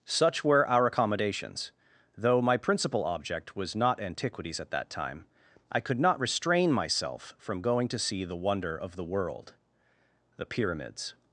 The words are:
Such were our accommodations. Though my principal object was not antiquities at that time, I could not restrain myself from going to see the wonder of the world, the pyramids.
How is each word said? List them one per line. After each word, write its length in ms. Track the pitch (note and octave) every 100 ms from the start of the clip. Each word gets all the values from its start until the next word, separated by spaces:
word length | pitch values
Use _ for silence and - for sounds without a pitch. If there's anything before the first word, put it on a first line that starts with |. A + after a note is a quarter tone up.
Such 380 | - - E3 -
were 240 | D3+ C#3+ -
our 200 | B2 B2
accommodations. 840 | - A2 G#2 G#2 G2 G#1 - - _ _ _ _ -
Though 240 | A2+ B2
my 160 | A#2+ B2
principal 480 | - G3+ D#3 A#2+
object 500 | D#2+ E2 - E2 -
was 200 | G2 F#2
not 260 | G#2+ B2 A#2+
antiquities 580 | G2+ E2+ C3 - E2+ D#2+
at 120 | D#2+
that 180 | C#2+ -
time, 360 | - C#2 D2+ - _ _ - _
I 80 | A#2+
could 200 | - B2
not 200 | F3+ -
restrain 520 | B2 - E3+ F3 F3+
myself 640 | A#2+ D#2+ - D2+ A#1+ - -
from 240 | - F#2
going 260 | A#2+ B2 B2
to 100 | B2
see 260 | - G2
the 100 | F2+
wonder 420 | F2 F#2+ G2+ F2
of 200 | D#2+ F2+
the 80 | F#2
world, 500 | E2 G2 F2 A#1+ - _ _ _ _ _ _ _ _ -
the 80 |
pyramids. 720 | E2 - G2+ D#2+ A#1+ - - - _